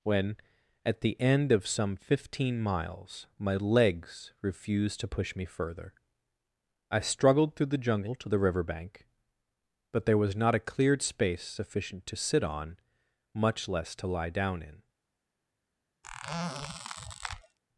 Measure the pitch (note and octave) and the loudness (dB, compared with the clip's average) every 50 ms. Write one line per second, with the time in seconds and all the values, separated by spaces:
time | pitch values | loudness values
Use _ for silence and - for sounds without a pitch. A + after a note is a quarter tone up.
0 | _ G#2+ G#2 G2 F#2+ G2+ A2 - _ _ _ _ _ _ _ _ _ A#2 A2 _ | _ 2 2 2 2 0 -4 -8 _ _ _ _ _ _ _ _ _ -2 -2 _
1 | - A#2 - - B2+ C3 C3+ C#3 D3 C3+ A#2+ G2+ - - - - G#2+ G2+ G2 - | 0 0 0 2 4 4 4 4 6 4 4 4 4 -2 -2 0 0 0 -2 -4
2 | - - C#3+ C3+ - - - - C3+ B2+ B2 A#2 A2 G2+ F#2+ E2+ D#2+ E2+ F2 F#2 | 0 0 0 0 0 -12 -4 -2 -2 0 0 0 0 0 0 0 -2 -4 -8 -12
3 | F#2+ - - - - _ _ _ G#2 G2 G2 G2 G2+ G2+ A2+ B2 A#2 G2+ F2 E2+ | -14 -16 -16 -18 -18 _ _ _ -2 0 0 0 2 4 6 6 6 6 4 0
4 | E2+ - - - - - _ _ - G2 F2 - - - G#2 G2+ G#2 G#2 - - | -10 -14 -16 -18 -18 -20 _ _ -4 -4 -4 -4 -4 0 2 2 2 0 -2 -4
5 | - G2+ - - G2 - - F#2+ F#2 - - - F2+ E2 E2+ E2+ E2 - _ _ | -6 -4 -2 -4 -4 -4 -4 -8 -8 -8 -6 -6 -6 -6 -6 -10 -14 -16 _ _
6 | _ _ _ _ _ _ _ _ _ _ _ _ _ _ _ _ _ _ - A2 | _ _ _ _ _ _ _ _ _ _ _ _ _ _ _ _ _ _ -2 -2
7 | - - - - - C3+ C3+ D3 D#3 D3+ _ - D3+ C#3 C#3+ C3+ A#2+ A#2+ A2 G2+ | 0 -2 0 6 6 6 8 8 4 2 _ -2 0 0 0 -2 0 0 0 0
8 | G2 G#2 B2+ _ - G#2+ G#2 G2+ G2 F#2 F2 F2+ E2+ - E2+ D#2+ E2+ F#2+ - - | 0 -4 -8 _ -2 0 2 4 4 4 4 2 -2 -2 -4 -6 -8 -14 -16 -20
9 | _ _ _ _ _ _ _ _ _ _ _ _ _ _ _ _ _ _ - A#2 | _ _ _ _ _ _ _ _ _ _ _ _ _ _ _ _ _ _ -4 0
10 | - - A2 G#2 G#2 G2+ F#2 G#2 A2+ A#2 A#2 A2 - - - - C3+ C#3 C#3+ C3+ | 2 4 4 4 4 2 0 2 2 2 2 2 -2 -4 0 2 4 4 4 2
11 | - - - - A2+ F#2 F2 - - - - - G2+ _ - G2+ - - - F#2 | 0 -6 -2 0 0 0 0 -2 -8 -12 -8 -8 -10 _ -4 -4 -4 -4 -10 -12
12 | - - A2+ - - - - D3+ G#2+ D#2+ D2+ D2+ D#2 D#2+ E2 _ _ _ _ _ | -10 -10 -8 -6 -4 0 0 0 0 0 -4 -6 -8 -10 -12 _ _ _ _ _
13 | _ _ _ _ _ _ _ A2 G#2+ A2 A2 - - - F#2+ E2 D#2+ - - - | _ _ _ _ _ _ _ 2 2 2 2 0 -6 -2 -2 -2 -2 -4 -10 -8
14 | - F#2 F2+ E2+ E2 E2+ E2+ G2 G2 G2 F#2 F2 D#2 D#2 D#2 - _ _ _ _ | -4 -4 -2 -2 -4 -4 -2 -2 -2 -2 -2 -4 -8 -14 -20 -20 _ _ _ _
15 | _ _ _ _ _ _ _ _ _ _ _ _ _ _ _ _ _ _ _ _ | _ _ _ _ _ _ _ _ _ _ _ _ _ _ _ _ _ _ _ _
16 | _ - G1+ G1+ - D3 D#3 E3+ E3+ E3+ C3+ C#3+ C#3+ D3 E3 E3+ - - - - | _ -18 -16 -14 -10 -8 -6 -6 -6 -6 -6 -8 -10 -10 -12 -14 -14 -14 -14 -14
17 | - - - - - - - - - _ _ _ _ _ _ | -14 -14 -14 -12 -10 -10 -10 -10 -14 _ _ _ _ _ _